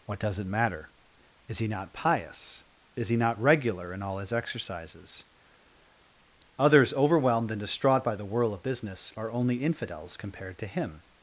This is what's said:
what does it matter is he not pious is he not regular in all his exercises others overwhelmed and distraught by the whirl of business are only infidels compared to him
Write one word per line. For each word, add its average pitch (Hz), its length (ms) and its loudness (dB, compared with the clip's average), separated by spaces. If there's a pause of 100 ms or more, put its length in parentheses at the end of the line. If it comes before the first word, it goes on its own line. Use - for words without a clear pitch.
what 104 140 -6
does 101 200 -2
it 98 80 -4
matter 98 420 -2 (580)
is 113 100 -8
he 110 100 0
not 98 260 -6
pious - 680 -2 (320)
is 117 120 -2
he 117 80 2
not 117 240 2
regular 113 520 2
in 95 100 -6
all 98 160 -4
his 98 140 -6
exercises 87 920 -8 (1300)
others 139 360 8
overwhelmed 131 560 4
and 107 100 -4
distraught 131 420 2
by 110 140 -2
the 101 100 -8
whirl 110 280 0
of 95 80 -12
business 110 540 -6
are 110 160 -6
only 123 240 0
infidels 120 600 -4
compared 95 420 -10
to 110 80 -8
him 92 380 -6 (180)